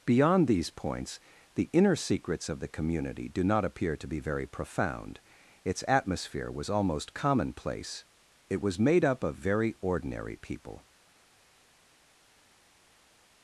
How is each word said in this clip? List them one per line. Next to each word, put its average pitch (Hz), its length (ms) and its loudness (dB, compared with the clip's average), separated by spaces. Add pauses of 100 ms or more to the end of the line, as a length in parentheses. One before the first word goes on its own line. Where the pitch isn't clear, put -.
Beyond 147 420 6
these 90 240 2
points 65 480 -6 (340)
the 95 200 -2
inner 185 220 6
secrets - 540 -2
of 76 100 -4
the 71 80 -8
community 69 640 -2
do 92 140 -2
not 104 200 4
appear 85 340 -2
to 73 100 -12
be 76 120 -4
very 69 280 -4
profound; 71 720 -6 (440)
its 92 240 -2
atmosphere 87 640 0
was 71 220 -6
almost 95 420 0
commonplace, 73 920 -2 (440)
it 95 140 -2
was 95 160 0
made 160 260 4
up 131 180 0
of 78 120 -2
very 98 440 0
ordinary 64 580 -4
people. - 500 -12 (2500)